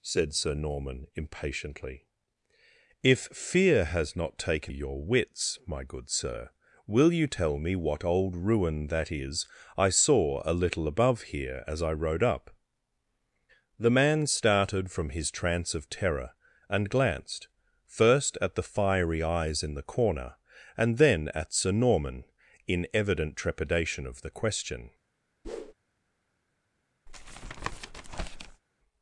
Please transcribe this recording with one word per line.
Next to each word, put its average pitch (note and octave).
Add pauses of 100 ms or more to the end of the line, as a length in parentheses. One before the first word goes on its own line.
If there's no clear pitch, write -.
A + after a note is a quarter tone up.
said D#2
Sir D2
Norman, C#2
impatiently. C#2+ (960)
"If C3
fear E3+
has D#2
not E2+
taken D#2
your C#2
wits, -
my C#2
good B1+
sir, A#1+ (340)
will C3+
you E3
tell D#2
me E2
what D#2
old F2+
ruin E2+
that D#2+
is C#2 (280)
I F#2+
saw F2
a E2
little F2
above A#2
here C2
as D#2
I D#2+
rode D#2+
up?" G#2 (1200)
The A2+
man D3
started G2
from D#2+
his D#2
trance F2
of D#2+
terror, C#2+ (340)
and G2+
glanced, B2 (380)
first A#2+
at F#2+
the -
fiery F2+
eyes D#2+
in D2+
the C#2
corner, E2 (400)
and A#2
then G#2
at -
Sir -
Norman, E2 (420)
in F2
evident F#2+
trepidation D#2+
of B1+
the D2+
question. B1 (4000)